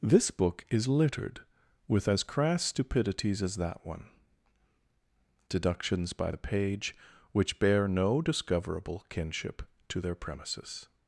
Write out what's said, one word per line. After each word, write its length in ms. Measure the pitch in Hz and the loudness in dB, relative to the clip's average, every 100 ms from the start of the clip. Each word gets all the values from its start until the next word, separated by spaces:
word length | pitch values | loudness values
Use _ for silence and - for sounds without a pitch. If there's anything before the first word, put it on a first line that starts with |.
This 280 | 110 196 - | 6 4 4
book 340 | - 90 - - | 0 0 0 -2
is 160 | 113 123 | -2 2
littered 540 | 143 156 131 113 - - _ _ _ - | 2 2 0 -8 -10 -20 _ _ _ 0
with 200 | 104 107 | 2 4
as 160 | 101 | 2
crass 400 | - - 151 175 | 0 0 2 2
stupidities 800 | - - 131 131 107 92 107 98 | -2 -2 0 2 0 0 -2 0
as 140 | 92 92 | -2 -2
that 280 | 85 - | -4 -4
one 240 | - 80 - _ _ _ _ _ _ _ _ _ _ _ _ _ _ | -10 -12 -14 _ _ _ _ _ _ _ _ _ _ _ _ _ _
deductions 680 | 92 87 87 - 90 87 | 0 2 0 -2 -2 -2
by 180 | - 85 | -4 -4
the 80 | - | -4
page 580 | - 101 98 101 - - - - _ | -2 0 0 -2 -6 -12 -20 -20 _
which 260 | 104 95 - | 0 0 4
bear 300 | 101 101 98 | 4 4 4
no 320 | 92 98 135 | 2 2 2
discoverable 840 | 165 156 - 87 85 85 90 85 _ | 0 -4 0 -2 0 -8 -6 -10 _
kinship 540 | - 80 - - - - _ _ | -6 -4 -6 -8 -10 -16 _ _
to 100 | 92 | -4
their 160 | 87 | -4
premises. 760 | 85 - 67 - - - - - _ | -6 -8 -10 -10 -10 -10 -16 -16 _